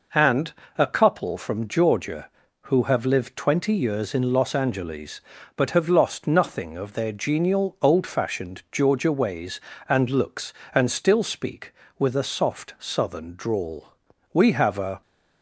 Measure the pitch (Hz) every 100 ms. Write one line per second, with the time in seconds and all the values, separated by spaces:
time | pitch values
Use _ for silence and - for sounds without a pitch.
0 | _ 151 151 120 165 - - - 143 -
1 | 220 - 92 87 - 107 107 160 170 107
2 | 90 78 - _ _ _ - 131 117 123
3 | 127 135 117 - - 165 - 208 120 104
4 | 104 127 127 127 127 143 131 95 87 76
5 | 78 - _ - - - 135 175 160 175
6 | 131 - - 165 - - 85 82 104 117
7 | 113 104 - 151 175 196 196 _ 139 180
8 | 180 - 104 - 90 92 _ - 139 135
9 | 165 139 113 85 90 - - - - 131
10 | 127 135 - - - - - 135 123 -
11 | - 226 202 - 110 - - _ - _
12 | 135 131 131 - 143 - - - - -
13 | 110 82 82 90 117 107 82 78 - _
14 | _ _ _ 156 233 135 117 98 95 95
15 | _ _ _ _